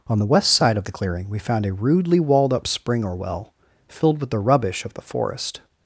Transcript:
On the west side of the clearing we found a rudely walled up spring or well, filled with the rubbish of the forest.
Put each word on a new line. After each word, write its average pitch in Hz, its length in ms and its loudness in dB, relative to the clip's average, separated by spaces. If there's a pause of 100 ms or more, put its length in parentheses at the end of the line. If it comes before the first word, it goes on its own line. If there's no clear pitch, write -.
On 110 120 2
the 104 60 2
west 151 260 2
side 113 260 4
of 95 80 -4
the - 60 -10
clearing 92 380 -4
we 104 80 -6
found 110 280 -2
a 95 80 -2
rudely 170 460 2
walled 139 340 4
up - 120 -2
spring 120 400 -2
or 92 100 -4
well, 90 380 -6 (340)
filled 156 320 0
with 135 120 -6
the 113 80 -2
rubbish 110 440 2
of - 120 -12
the - 60 -12
forest. - 600 -6 (240)